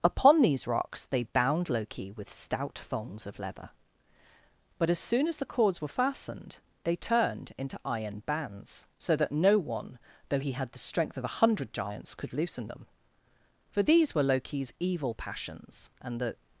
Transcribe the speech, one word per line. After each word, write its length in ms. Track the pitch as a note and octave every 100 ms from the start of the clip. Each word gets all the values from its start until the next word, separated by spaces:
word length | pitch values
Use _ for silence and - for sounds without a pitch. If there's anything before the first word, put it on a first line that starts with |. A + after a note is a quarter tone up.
Upon 380 | F3 - C4+ D#4+
these 260 | A3 C3+ -
rocks 380 | A#2 - -
they 180 | - B2+
bound 460 | A#2+ B2+ B2 D#3+ F3
Loki 420 | A#2 G#2+ - G2
with 180 | A2+ G2+
stout 500 | - - A#2 C#3+ -
thongs 480 | - A#2+ A2 G#2 G2+
of 120 | G2
leather. 300 | F#2+ - - _ _ _ _ _ _ _ _ _ _ _
But 100 | E3
as 100 | F3
soon 280 | - A#3+ D#4+
as 100 | D#4
the 80 |
cords 360 | C#4 - G#3+ F3+
were 60 | D3
fastened 720 | - C4 C4+ - A2 - - _ _
they 120 | -
turned 560 | F3 - A#3 D3+ G#2+ G#2 -
into 200 | C3+ -
iron 380 | - A#2 G#2+ G#2
bands, 600 | - D3+ B2+ G2+ - - - _
so 180 | -
that 160 | D3+ D#3
no 280 | D3 F#3 G#3+
one, 400 | C#3 A2 A2 C3 - - _
though 100 | C#3
he 140 | C#3
had 180 | B2 B2+
the 80 | -
strength 360 | - - -
of 80 | -
a 120 | A#2
hundred 360 | - A3+ G#3 B2
giants, 440 | - G2+ G#2 -
could 180 | - C#3
loosen 320 | C3 E3+ -
them. 220 | G#2+ - - _ _ _ _ _ _ _ _
For 140 | -
these 320 | G3+ E4 D#4
were 80 | D#3
Loki's 500 | C3+ C3 - C#3+ C3+ -
evil 340 | F3 F3 C#3
passions, 760 | A2 - G#2 - D#2+ - - - _
and 180 | B2+ A#2+
the 160 | A#2+ - _ _